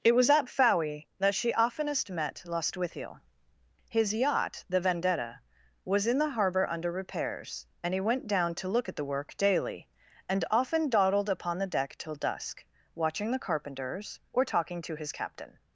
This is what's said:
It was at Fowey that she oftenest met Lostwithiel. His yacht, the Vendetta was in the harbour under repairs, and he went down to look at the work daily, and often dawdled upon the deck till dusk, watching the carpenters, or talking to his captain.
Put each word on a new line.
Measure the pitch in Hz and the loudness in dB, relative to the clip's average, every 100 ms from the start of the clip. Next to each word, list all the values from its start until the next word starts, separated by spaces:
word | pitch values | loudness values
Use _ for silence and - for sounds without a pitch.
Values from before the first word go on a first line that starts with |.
It | 226 | 6
was | 240 247 | 6 6
at | 294 254 | 4 4
Fowey | - 247 185 156 147 - _ | 4 4 4 0 -6 -12 _
that | 196 | 0
she | 196 240 | 2 0
oftenest | 220 233 - 294 285 - | 2 2 0 -2 -2 -4
met | 175 151 - 175 | -2 -4 -6 -6
Lostwithiel. | 170 - 185 175 151 120 - _ _ _ _ _ _ _ | -4 -2 -2 -4 -4 -10 -12 _ _ _ _ _ _ _
His | 226 214 | 0 0
yacht, | 214 269 185 85 - - | 2 2 2 0 -6 -2
the | 185 | 0
Vendetta | 180 175 180 160 117 120 _ _ - _ | 2 2 0 0 -2 -8 _ _ -20 _
was | - 202 202 | 0 0 2
in | 262 | 2
the | 302 | 0
harbour | 233 190 185 - | 2 2 2 0
under | 165 170 | -2 -2
repairs, | 175 190 180 131 92 - - - _ | -4 -6 -4 -4 -4 -8 -12 -14 _
and | 175 | -4
he | 190 | -2
went | 196 254 | 0 -2
down | 208 196 170 | 0 0 0
to | 170 185 | -2 -2
look | 226 - | -2 -2
at | |
the | 156 | -6
work | 139 139 143 - | -2 -4 -4 0
daily, | 202 180 120 90 - _ _ - - | 2 4 0 -6 -12 _ _ -20 -4
and | 196 - | -2 2
often | 226 262 320 311 | 0 2 0 4
dawdled | 226 190 202 202 | 4 4 4 0
upon | 185 175 175 | -2 -2 -2
the | 190 | -2
deck | 147 139 - | -2 -2 -6
till | 160 | -8
dusk, | 147 135 87 - - - _ _ | -2 -2 -2 -8 -12 -20 _ _
watching | - 160 - 214 | -2 -2 -2 -4
the | 254 | -4
carpenters, | - 156 147 135 131 170 208 - _ | -2 -2 -2 -6 -6 -6 -8 -16 _
or | - | -2
talking | 254 185 160 175 | 0 0 -2 -8
to | 165 | -6
his | 151 151 | -8 -8
captain. | - 90 - 62 - _ | -8 -8 -8 -14 -16 _